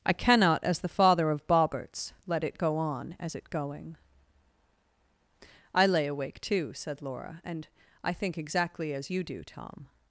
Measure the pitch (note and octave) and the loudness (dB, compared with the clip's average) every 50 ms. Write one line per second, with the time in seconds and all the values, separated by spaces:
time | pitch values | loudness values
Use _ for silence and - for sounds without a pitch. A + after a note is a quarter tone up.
0 | _ - F3+ - - A#3+ B3 A#3 G3+ E3+ D#3+ - - - E3+ - - F3 - - | _ 0 0 2 4 6 6 8 8 6 6 4 2 0 0 0 -4 -6 2 6
1 | G3 F#3 F3+ E3+ D#3+ D#3 D3+ D3 _ - E3+ E3 D3 D#3 - A#2+ - - - - | 6 6 8 6 2 0 0 -2 _ 4 4 4 4 4 0 -8 -8 -10 -12 -12
2 | - - - _ _ F#3 E3+ D#3+ D#3 - - - F3 D#3+ D#3 D#3 D#3+ D#3 C#3+ B2+ | -12 -12 -14 _ _ -4 -2 -2 -2 -4 -4 -2 -2 0 0 0 -2 -4 -4 -6
3 | B2 C3+ F3 - E3+ D#3+ - - _ - - D#3+ C#3+ C#3+ C#3+ D3+ E3 D#3+ D#3+ _ | -8 -10 -10 -10 -10 -8 -8 -10 _ -6 -6 -6 -4 -6 -8 -10 -12 -14 -16 _
4 | _ _ _ _ _ _ _ _ _ _ _ _ _ _ _ _ _ _ _ _ | _ _ _ _ _ _ _ _ _ _ _ _ _ _ _ _ _ _ _ _
5 | _ _ _ _ _ _ _ _ - - - - _ _ - - F#3+ G3 F#3 D#3+ | _ _ _ _ _ _ _ _ -20 -20 -20 -20 _ _ 2 4 4 6 4 2
6 | D3 C#3+ C#3+ C#3+ C3+ - - - - - G#3 F#3+ D#3 A2+ C3 - - D#3+ C#3+ - | 2 0 -2 -4 -4 -6 -6 -10 -4 -2 0 0 0 -4 -8 -10 -8 -10 -8 -8
7 | D3 C3+ B2+ B2 - - - E3 _ - E3+ D#3+ D#3 _ _ _ _ _ _ _ | -8 -8 -8 -8 -10 -12 -14 -12 _ -8 -8 -8 -10 _ _ _ _ _ _ _
8 | - F3+ F3 - G#3 F#3 D#3+ E3+ D3+ D3 - F3+ F3 E3 - - E3 D3+ C#3 C#3 | -6 -6 -4 -2 -4 -4 -4 -6 -8 -4 -2 -2 -2 -2 -4 -6 -6 -4 -4 -6
9 | C#3 - F3+ F#3 F3 - B2+ F2+ - - - - - - - - C#3 - _ _ | -6 -4 -4 -4 -4 -6 -8 -10 -10 -14 -14 -14 -14 -14 -14 -16 -18 -20 _ _
10 | _ _ | _ _